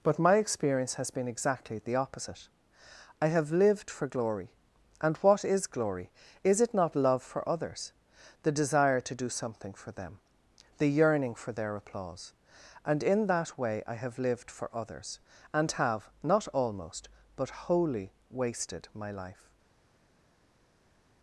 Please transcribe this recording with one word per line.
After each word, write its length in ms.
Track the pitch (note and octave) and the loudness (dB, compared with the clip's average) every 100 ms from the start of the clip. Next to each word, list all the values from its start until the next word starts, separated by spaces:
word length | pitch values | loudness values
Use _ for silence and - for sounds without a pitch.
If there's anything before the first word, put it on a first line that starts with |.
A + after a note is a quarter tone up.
But 160 | D#3+ D3+ | 2 4
my 180 | E3+ G#3 | 6 4
experience 580 | G#3+ - D3 C3 B2+ | 2 -2 0 0 -2
has 160 | - B2+ | -4 -6
been 160 | B2+ B2 | -4 -6
exactly 520 | A2+ C#3+ C3 - A2 | -2 -2 -2 -6 -8
the 160 | A2+ | -2
opposite. 540 | B2 C3+ - - F2+ - _ _ _ - - - - | -2 -2 -8 -12 -14 -18 _ _ _ -20 -20 -20 -2
I 60 | D#3 | 2
have 240 | E3 D3+ | 2 2
lived 380 | E3+ G#3 G3+ - | 4 4 4 -4
for 180 | - C#3 | -6 -4
glory, 480 | C3 A2+ G#2 F2+ _ _ _ _ _ | 0 0 -2 -6 _ _ _ _ _
and 160 | D#3 D#3 | -2 4
what 280 | G3 G3+ | 4 4
is 220 | - G3 - | 2 0 0
glory? 440 | B2+ G#2+ F2+ - _ - - | -4 -2 -4 -8 _ -20 -2
Is 160 | F#3+ G3+ | 2 4
it 120 | A#3+ | 4
not 220 | G3+ D#3+ | 4 2
love 280 | D3 C3+ C3 | 4 4 4
for 260 | - - - | 0 -6 -2
others, 440 | E3 G#2+ - - _ _ _ - _ | -2 -4 -8 -14 _ _ _ -20 _
the 80 | D#3+ | -2
desire 480 | D3 C#3+ D3+ C#3 B2+ | 0 2 4 4 2
to 140 | - | -2
do 140 | B2+ B2 | -6 -6
something 460 | - B2 A2 G2+ | -6 -8 -10 -12
for 160 | G2 - | -12 -14
them, 300 | G#2 F2 G2 _ _ _ _ - _ | -10 -12 -14 _ _ _ _ -20 _
the 80 | D3 | 2
yearning 480 | C#3+ D#3 D3+ B2+ | 6 6 4 0
for 180 | A2 - | -4 -8
their 220 | A2+ G#2+ | -4 -4
applause? 600 | G#2 - G#2 F2+ F2 - _ _ - - - | -6 -8 -10 -10 -12 -18 _ _ -20 -20 -10
And 180 | - D3+ | -2 0
in 240 | C3+ G3+ G#3 | 2 2 2
that 320 | F3 D#3+ - | 0 -2 -4
way 240 | A#2+ G#2+ - | -2 -2 -6
I 80 | A#2 | -8
have 220 | B2 A2+ | -8 -2
lived 300 | B2+ A#2+ - | -2 -2 -6
for 220 | - - A#2 | -10 -8 -8
others, 420 | A2 D2+ - - _ - - | -8 -12 -12 -16 _ -20 -4
and 180 | D3+ D#3 | -2 -2
have 380 | - C3+ G#2+ - _ | 0 0 0 -8 _
not 240 | C#3+ G#3 - | 0 0 2
almost, 600 | C#3 A#2+ G2 E2 - - - _ | -2 -2 -4 -10 -14 -18 -20 _
but 160 | - C3 | -8 -6
wholly 640 | - - F3 E3 A2+ F#2+ _ _ | -6 0 2 2 -2 -6 _ _
wasted 580 | B2 A#2+ A2+ - E2+ - | -2 -2 -2 -8 -10 -12
my 160 | A2 G#2 | -10 -8
life. 420 | G2+ F#2 F#2+ - _ _ _ _ _ _ _ _ _ _ _ _ _ _ _ _ _ | -8 -10 -14 -20 _ _ _ _ _ _ _ _ _ _ _ _ _ _ _ _ _